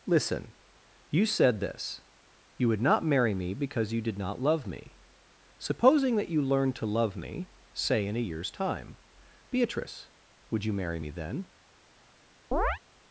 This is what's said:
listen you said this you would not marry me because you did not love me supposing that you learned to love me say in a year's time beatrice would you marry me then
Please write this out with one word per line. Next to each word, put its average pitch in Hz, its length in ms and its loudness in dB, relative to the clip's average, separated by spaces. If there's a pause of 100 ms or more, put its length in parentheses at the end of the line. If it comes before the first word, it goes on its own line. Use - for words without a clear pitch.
listen - 480 0 (560)
you 180 160 4
said 123 360 2
this - 420 -6 (560)
you 120 100 2
would 107 140 2
not 175 220 4
marry 127 300 4
me 92 200 -2
because 117 400 -2
you 113 80 0
did 107 160 -2
not 98 240 -4
love 147 260 0
me - 300 -10 (600)
supposing 269 580 4
that 202 140 0
you 156 120 2
learned 135 340 2
to 113 100 -4
love 107 300 0
me 87 340 -8 (240)
say 107 320 0
in 104 100 -2
a 120 40 0
year's 87 320 -4
time 92 460 -6 (520)
beatrice - 600 -4 (400)
would 107 160 -2
you 110 80 0
marry 87 260 -2
me 78 120 -6
then 87 360 -6 (1600)